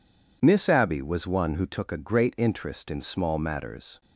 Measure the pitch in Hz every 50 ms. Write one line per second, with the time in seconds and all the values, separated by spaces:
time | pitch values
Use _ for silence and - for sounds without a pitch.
0 | _ _ _ _ _ _ _ _ - 151 202 202 - - 170 131 113 85 80 69
1 | 67 73 87 85 - 92 90 95 87 80 78 85 95 - - - 101 - 87 78
2 | 71 - 104 117 117 123 - - 117 113 101 - - 73 67 - - - 78 71
3 | 69 - - 98 90 82 78 78 78 80 78 71 - 57 55 62 - - - -
4 | _ _ _